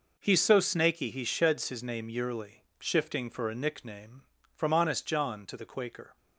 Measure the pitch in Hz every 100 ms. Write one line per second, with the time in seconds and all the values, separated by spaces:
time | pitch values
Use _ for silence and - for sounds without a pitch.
0 | _ _ - 185 - 202 - 170 165 165
1 | 123 123 120 - 165 147 - 123 123 117
2 | 113 117 123 120 101 - _ _ - 165
3 | - 139 120 - 110 117 147 - - 101
4 | 110 131 _ _ _ _ 156 160 170 -
5 | - 151 139 107 98 113 110 - 123 -
6 | 113 _ _